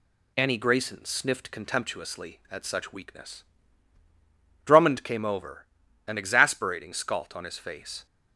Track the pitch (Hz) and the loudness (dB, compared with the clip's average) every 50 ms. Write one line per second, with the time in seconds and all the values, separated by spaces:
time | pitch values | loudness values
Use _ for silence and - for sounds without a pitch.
0 | _ _ _ _ _ _ _ - 131 135 127 107 113 120 123 127 - - - - | _ _ _ _ _ _ _ 0 2 2 0 0 2 2 2 2 2 -4 -10 -12
1 | - - - - - 131 127 - - - - 113 104 - - 127 113 - - 92 | -10 -6 -6 -4 -2 -2 -2 -2 -4 -12 -12 -10 -6 -2 -2 -2 -2 -4 -10 -10
2 | 82 - - - 87 85 - _ _ _ 95 95 - - - 92 - - - 98 | -10 -10 -10 -10 -12 -14 -14 _ _ _ -12 -10 -8 -4 -6 -6 -6 -6 -14 -14
3 | - - _ - - - - - - _ _ _ _ _ _ _ _ _ _ - | -14 -14 _ -18 -16 -16 -16 -18 -20 _ _ _ _ _ _ _ _ _ _ -20
4 | _ _ _ _ _ _ _ _ _ _ _ _ _ - 147 160 170 156 135 120 | _ _ _ _ _ _ _ _ _ _ _ _ _ 10 10 10 10 8 2 0
5 | - - 120 110 107 104 101 95 80 71 69 - - _ _ _ _ _ _ _ | -4 -6 -4 -2 -2 -2 -2 -4 -6 -10 -16 -16 -20 _ _ _ _ _ _ _
6 | _ - 107 107 98 95 120 123 143 143 - - 107 95 90 85 73 85 - - | _ -8 -8 -6 -4 2 6 6 6 6 4 -2 -2 -4 -4 -4 -8 -10 -10 -8
7 | - - 110 87 - - - 90 90 85 - - - 90 82 - - - - - | -4 -2 -2 -4 -4 -6 -12 -12 -10 -10 -12 -12 -10 -12 -12 -12 -12 -12 -14 -14
8 | - _ _ _ _ _ _ | -14 _ _ _ _ _ _